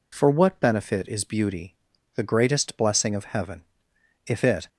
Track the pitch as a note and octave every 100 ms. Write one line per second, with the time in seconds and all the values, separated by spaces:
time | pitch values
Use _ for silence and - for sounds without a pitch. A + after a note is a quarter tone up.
0 | _ - C#3+ D3 F#3+ - B2 A2 - G2+
1 | - A2 - G#2+ G#2 F#2 E2+ _ _ _
2 | _ - G#2 A2+ B2 C#3+ - - A2 G#2
3 | A2 G#2 - A2 F#2 E2 _ _ _ _
4 | _ _ - A#2+ C3 F2+ -